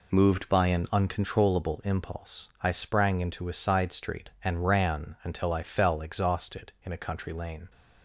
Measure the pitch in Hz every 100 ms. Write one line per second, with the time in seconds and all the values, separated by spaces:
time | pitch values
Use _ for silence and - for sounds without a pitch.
0 | _ 95 98 92 - 92 90 87 87 101
1 | 98 - 98 - 101 90 80 78 98 95
2 | - - - - - _ 90 87 - 107
3 | 101 92 87 - 90 85 - 92 92 -
4 | - - - - 92 85 87 98 90 76
5 | 78 80 87 - 87 82 - - 95 78
6 | 80 - 92 90 - - - _ - 85
7 | - 82 - 82 85 80 90 _ _ _